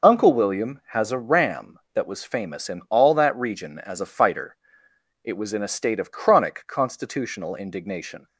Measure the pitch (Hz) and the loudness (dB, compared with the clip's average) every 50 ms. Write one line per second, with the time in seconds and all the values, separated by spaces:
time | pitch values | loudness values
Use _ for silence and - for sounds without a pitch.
0 | - 202 240 226 - 190 135 117 107 98 95 95 110 123 139 - _ - - 113 | 8 8 6 8 6 4 6 6 2 2 0 -2 -4 -6 -8 -14 _ -6 -2 -2
1 | 110 107 127 127 117 117 156 175 156 110 80 62 52 - 78 _ _ _ _ 110 | -2 -2 -4 -6 -2 0 2 2 2 0 -4 -8 -12 -16 -20 _ _ _ _ -6
2 | - - 98 - - - - 123 104 82 73 73 - - 90 90 - _ 107 120 | -4 -4 -8 -12 -10 -8 -6 -6 -6 -8 -10 -10 -10 -10 -10 -10 -6 _ 4 6
3 | 135 147 156 151 147 143 123 123 123 117 101 85 - 76 76 76 - 101 92 90 | 6 6 6 4 2 2 0 -2 -4 -4 -4 -6 -10 -14 -14 -16 -12 -10 -8 -8
4 | 98 - - - 117 98 82 - - - - _ _ _ _ _ _ _ _ _ | -8 -10 2 4 4 4 4 -2 -10 -14 -18 _ _ _ _ _ _ _ _ _
5 | _ _ _ _ _ 117 95 95 107 101 104 104 101 101 - - - 120 110 98 | _ _ _ _ _ -8 -6 -6 -6 -4 -4 -4 -4 -6 -6 -4 -4 -2 -2 -4
6 | 95 - - - - - 214 160 101 78 - - - - - - 131 127 - - | -6 -8 -10 -2 4 6 6 6 4 2 -6 -12 -18 -8 -4 -2 -2 -2 -4 -12
7 | 135 - - 143 123 110 - 104 85 80 - - 98 95 87 95 85 98 95 85 | -12 -8 -6 -6 -6 -6 -8 -10 -8 -8 -8 -8 -10 -8 -10 -10 -8 -8 -8 -8
8 | 78 - - 78 _ _ _ | -10 -12 -16 -18 _ _ _